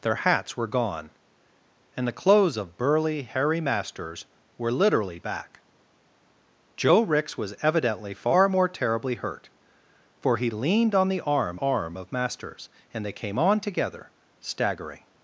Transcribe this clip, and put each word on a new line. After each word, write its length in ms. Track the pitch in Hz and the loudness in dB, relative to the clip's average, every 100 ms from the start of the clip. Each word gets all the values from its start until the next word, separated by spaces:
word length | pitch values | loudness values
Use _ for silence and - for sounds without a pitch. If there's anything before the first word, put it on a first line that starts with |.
Their 140 | 113 | 0
hats 440 | 110 185 143 - - | 2 2 2 -2 -6
were 100 | 110 | -2
gone; 440 | 127 113 82 78 _ _ _ _ _ _ _ _ - | 0 0 -4 -10 _ _ _ _ _ _ _ _ -4
and 120 | 123 | -4
the 40 | |
clothes 460 | - 185 208 185 110 | 0 4 6 4 0
of 200 | 92 - | -8 -2
burly 460 | 127 156 156 156 | 0 2 0 -4
Harry 360 | 123 131 147 165 | -4 -2 0 0
Masters 640 | 151 110 - - 82 85 - _ _ - | 0 -2 -4 -10 -10 -10 -16 _ _ -6
were 140 | 117 | -2
literally 480 | 127 202 139 98 87 | 2 4 2 0 -6
back. 420 | 107 92 - - _ _ _ _ _ _ _ _ _ _ _ - | -6 -6 -8 -20 _ _ _ _ _ _ _ _ _ _ _ -2
Joe 260 | 131 185 | 4 6
Rix 340 | 208 151 147 - | 6 0 -2 -6
was 200 | 101 101 | -8 -2
evidently 520 | 151 160 131 101 104 | 0 2 0 -4 -8
far 340 | 98 123 175 196 | -6 2 4 4
more 200 | 185 180 | 4 0
terribly 480 | - 117 113 127 117 | 0 0 0 -2 -4
hurt, 340 | 101 73 - _ _ _ _ _ _ _ | -6 -8 -16 _ _ _ _ _ _ _
for 160 | 135 113 | 0 2
he 140 | 120 | 0
leaned 440 | 107 135 214 226 | 0 2 4 4
on 140 | 202 190 | 4 2
the 120 | 190 | 0
arm 400 | - 147 95 | 0 0 0
arm 420 | 87 139 123 82 87 | -2 0 0 -2 -8
of 160 | 92 | -6
Masters 560 | 127 123 - 82 - - _ _ | -4 -4 -6 -12 -14 -20 _ _
and 120 | 113 | -6
they 80 | 104 | -6
came 260 | - 107 107 | -6 -4 0
on 220 | 170 214 | 2 2
together, 520 | 202 170 107 82 - _ _ _ | -2 -4 -4 -6 -18 _ _ _
staggering. 640 | - - 110 90 78 73 _ _ | -14 -2 -2 -2 -8 -12 _ _